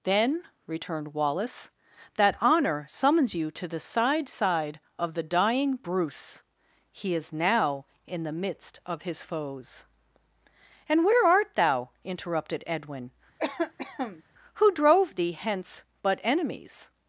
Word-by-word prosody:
"Then," 235 Hz, -, +2 dB, 0.2 s
returned 160 Hz, -2 st, -6 dB
Wallace, 150 Hz, -, -2 dB, 0.5 s
"that 200 Hz, -2 st, +5 dB
honor 230 Hz, -, +3 dB
summons 275 Hz, -, +3 dB
you 155 Hz, -2 st, -2 dB
to 180 Hz, -, -7 dB
the 165 Hz, -1 st, -6 dB
side 270 Hz, -, +1 dB
side 160 Hz, -7 st, -1 dB, 0.2 s
of 170 Hz, -2 st, -3 dB
the 165 Hz, -, -3 dB
dying 225 Hz, -, +2 dB
Bruce. 180 Hz, -, -4 dB, 0.5 s
He 185 Hz, -3 st, -4 dB
is 160 Hz, 0 st, -5 dB
now 160 Hz, -5 st, +2 dB, 0.2 s
in 175 Hz, -2 st, -6 dB
the 155 Hz, -, -5 dB
midst 175 Hz, +2 st, -6 dB
of 170 Hz, -3 st, -6 dB
his 170 Hz, -3 st, -6 dB
foes." 140 Hz, -6 st, -8 dB, 1.0 s
"And 315 Hz, +2 st, +4 dB
where 455 Hz, 0 st, +6 dB
art 410 Hz, +4 st, +5 dB
thou?" 125 Hz, 0 st, +3 dB, 0.2 s
interrupted 175 Hz, -4 st, -4 dB
Edwin; 145 Hz, -6 st, -7 dB, 1.4 s
"who 425 Hz, 0 st, +7 dB
drove 320 Hz, +2 st, +5 dB
thee 175 Hz, -1 st, -1 dB
hence 190 Hz, +1 st, -5 dB, 0.2 s
but 195 Hz, -1 st, +1 dB
enemies? 290 Hz, +8 st, -2 dB
180 Hz, 125 wpm, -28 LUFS, 155-260 Hz, 1.4 s, who